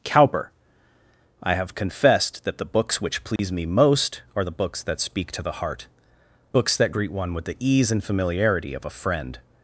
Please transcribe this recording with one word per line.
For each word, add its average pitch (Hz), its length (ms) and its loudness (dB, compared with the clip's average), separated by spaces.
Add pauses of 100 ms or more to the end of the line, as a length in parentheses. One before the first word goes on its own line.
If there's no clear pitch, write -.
Cowper. - 480 4 (920)
I 90 120 2
have 92 200 -6
confessed - 680 2
that - 140 -6
the 95 80 -6
books - 360 -2
which - 220 -4
please 104 280 -2
me 85 140 -4
most 135 560 2 (140)
are 101 80 -2
the 87 80 -4
books 87 320 -6
that 80 180 -6
speak - 320 -6
to - 100 -8
the 80 100 -6
heart, - 340 -8 (640)
books - 260 2
that 110 140 2
greet 101 220 -2
one 90 220 -4
with 82 120 -6
the 87 140 -6
ease 131 320 2
and 104 120 0
familiarity 92 720 0
of 65 100 -10
a 76 60 -6
friend. 76 480 -6 (260)